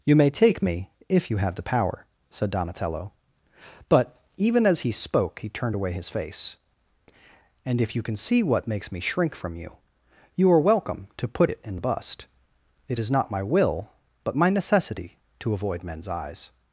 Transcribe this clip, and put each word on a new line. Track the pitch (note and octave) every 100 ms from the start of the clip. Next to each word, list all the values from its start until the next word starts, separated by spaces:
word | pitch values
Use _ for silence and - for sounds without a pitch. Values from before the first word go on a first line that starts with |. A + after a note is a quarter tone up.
"You | -
may | D3+ C#3+
take | - A3+ -
me | F#2 E2+ F#2+ _ -
if | F#3 -
you | G#2+
have | G2
the | F2+ -
power," | B2 G2 - _ _ _
said | - G#2
Donatello; | F#2+ E2+ - F2+ D#2+ G2 _ _ _ _ _ - - -
but, | C#3+ B2+ _ _
even | - G#3+ A#3+
as | G#3+ E3
he | A#2+
spoke, | - - C3+ F2+ -
he | G#2+
turned | - A#2+
away | G#2 F#2+
his | F2+ -
face; | G#2+ D#2+ - - - _ _ _ _ _ _ _ _ _ _ C3
"and | A#2+
if | A2+
you | A#2+
can | A2+ G#2+
see | - B3
what | F#3 G#2+ A#2
makes | G#2 -
me | F2+
shrink | - - E3 -
from | F2 E2+
you, | E2 - _ _ _ _ _ -
you | F#3
are | E3
welcome | D#3+ A3 - F2+ G2 -
to | A#2+
put | - E3+
it | -
in | -
the | F2+ B2
bust. | - - - - _ _ _ _ _ -
It | A#2
is | A2
not | C3+ -
my | G2
will, | G2 F3 B2+ D#2 A2 _ _ _
but | - C#3
my | F3
necessity, | G3 - G3+ - - E2+ _ _ _
to | A#2
avoid | G2+ G2+ F2
men's | F2 D#2+ F#2
eyes. | E2+ D2+ D2 - _ _